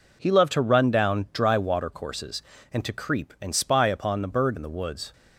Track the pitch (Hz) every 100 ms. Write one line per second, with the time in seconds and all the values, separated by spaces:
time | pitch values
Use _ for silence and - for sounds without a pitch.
0 | _ _ 180 190 165 151 117 123 127 113
1 | 101 101 98 - 110 110 92 90 85 -
2 | 80 - 67 - _ - - 120 - 107
3 | - 135 78 - 92 - - 135 117 95
4 | 104 101 98 113 131 95 78 85 90 73
5 | - _ _